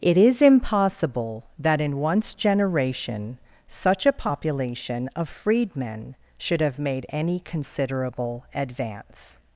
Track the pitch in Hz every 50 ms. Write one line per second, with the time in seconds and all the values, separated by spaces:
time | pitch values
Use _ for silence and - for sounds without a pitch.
0 | - 180 170 180 208 247 254 - 294 277 269 254 - - 220 202 196 196 - -
1 | - 143 117 123 117 113 110 - - - - - 139 160 156 147 151 143 139 139
2 | 147 156 175 214 - - - - - 208 202 202 202 190 175 151 131 131 127 -
3 | - - 110 104 104 110 123 - - _ _ _ _ - - - - 185 196 -
4 | - 285 277 - - 220 165 - - 156 143 135 131 123 120 - - - 123 120
5 | 123 131 _ 160 165 - - - - 208 220 240 240 190 - 139 127 113 110 107
6 | 117 127 131 _ _ _ _ - - - 170 151 156 147 131 143 143 143 135 131
7 | 127 - - 151 156 170 175 180 - - - 156 143 - - - 139 123 135 131
8 | 127 127 120 - 123 120 120 120 - - - 135 139 127 123 - - 110 104 101
9 | - _ - - - - - _ _ _ _